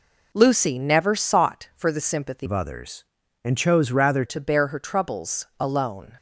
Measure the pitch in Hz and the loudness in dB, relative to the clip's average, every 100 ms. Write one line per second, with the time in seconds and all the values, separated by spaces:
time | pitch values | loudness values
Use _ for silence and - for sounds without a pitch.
0 | _ _ _ 202 254 240 160 127 139 156 | _ _ _ 2 4 4 -2 -2 2 2
1 | 185 208 - 196 160 - - _ 170 151 | 2 -2 0 2 2 -2 -20 _ -2 -2
2 | - 156 139 131 110 98 90 62 62 - | -4 -4 -6 -8 -4 -4 -4 -8 -14 -18
3 | _ _ _ _ 120 127 170 170 127 127 | _ _ _ _ -4 0 4 4 4 4
4 | 139 135 123 156 139 147 143 143 - 196 | 4 2 -2 -4 0 2 2 -4 -4 -4
5 | 170 104 80 - - _ 139 139 127 98 | -2 -6 -6 -8 -10 _ -2 0 -2 -6
6 | 107 117 | -18 -20